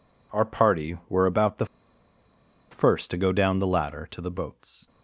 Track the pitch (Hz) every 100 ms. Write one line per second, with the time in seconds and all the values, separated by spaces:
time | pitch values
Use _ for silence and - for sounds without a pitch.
0 | _ _ _ 101 104 - 110 87 78 90
1 | - 92 92 90 107 - 110 _ _ _
2 | _ _ _ _ _ _ _ - 135 87
3 | - 90 95 92 95 95 95 90 73 73
4 | 78 - 87 90 80 _ - - - _